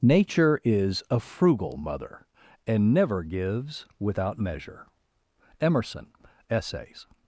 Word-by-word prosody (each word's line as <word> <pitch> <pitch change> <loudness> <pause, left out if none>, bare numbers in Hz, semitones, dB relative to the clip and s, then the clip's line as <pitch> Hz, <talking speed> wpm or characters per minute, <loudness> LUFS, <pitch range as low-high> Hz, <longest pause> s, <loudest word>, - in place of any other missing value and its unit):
Nature 160 +1 +5
is 100 -5 +1
a 120 - +3
frugal 115 - +1
mother, 75 +1 -9 0.4
and 110 -1 +3
never 135 - +3
gives 95 - -5
without 100 0 -3
measure. 90 -9 -7 0.7
Emerson, - - 0 0.4
"Essays." - - -5
105 Hz, 100 wpm, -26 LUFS, 95-135 Hz, 0.7 s, Nature